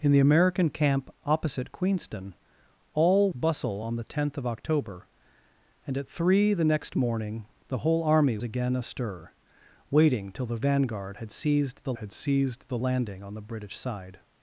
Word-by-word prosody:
In 145 - +5
the 140 - +7
American 170 +5 +5
camp 140 -3 0
opposite 150 -4 0
Queenston 135 - -3 0.6
all 190 +5 +5
bustle 145 - -1
on 115 +2 -4
the 115 - -4
tenth 145 +3 -3
of 135 - -4
October; 115 - -3 0.8
and 135 -1 -3
at 140 -1 -5
three 195 +4 +3
the 170 -5 +1
next 155 -1 +1
morning 115 -3 -2 0.2
the 130 - -2
whole 165 +4 +2
army 155 -7 +4
again 125 +2 -1
astir, 115 -8 -6 0.6
waiting 135 -10 +4
till 125 +7 -5
the 115 -1 -4
vanguard 120 -9 0
had 110 -1 -10
seized 145 -4 0
the 130 - -3
had 105 -3 -10
seized 135 -3 -1
the 125 -3 -3
landing 125 -6 -2
on 100 +1 -10
the 110 - -9
British 105 -2 -9
side. 95 -6 -7
130 Hz, 160 wpm, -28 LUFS, 110-150 Hz, 0.8 s, the